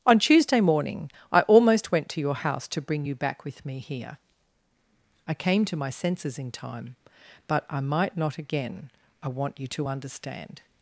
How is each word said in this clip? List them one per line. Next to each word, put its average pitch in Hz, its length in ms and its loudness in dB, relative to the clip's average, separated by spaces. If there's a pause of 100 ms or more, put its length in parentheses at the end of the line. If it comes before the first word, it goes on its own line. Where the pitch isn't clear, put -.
On 226 140 8
Tuesday 294 440 4
morning 156 500 0 (200)
I 180 100 8
almost 220 500 6
went 160 180 0
to - 120 -6
your 143 140 0
house 135 340 -4
to - 120 -4
bring 147 240 -4
you 143 140 -4
back 135 260 -6
with - 220 -12
me 131 140 -10
here. 123 400 -10 (1080)
I 160 80 -4
came 196 300 2
to 175 120 -6
my 139 120 -4
senses 165 500 -4
in 127 140 -10
time; 123 420 -12 (540)
but 151 200 0
I 139 120 -4
might 156 360 -2
not 156 220 -2
again. 143 520 -6 (300)
I - 60 -10
want 135 320 -6
you 135 80 -8
to 139 220 -6
understand. 135 760 -10 (200)